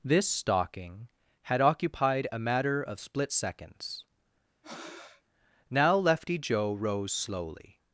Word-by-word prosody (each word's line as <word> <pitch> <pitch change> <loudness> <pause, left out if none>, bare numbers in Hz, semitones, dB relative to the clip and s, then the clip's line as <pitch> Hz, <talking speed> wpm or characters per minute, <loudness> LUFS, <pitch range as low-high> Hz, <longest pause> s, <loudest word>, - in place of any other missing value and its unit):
This 165 +8 +4
stalking 95 - -2 0.3
had 125 +1 0
occupied 140 -3 +2
a 115 - -6
matter 130 +5 0
of 105 -7 -9
split 140 +5 -4
seconds. - - -4 1.7
Now 145 +7 +6
Lefty 175 -2 +2
Joe 105 -9 -1
rose 100 -1 -3
slowly. 90 -9 -6
125 Hz, 105 wpm, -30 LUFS, 105-145 Hz, 1.7 s, Now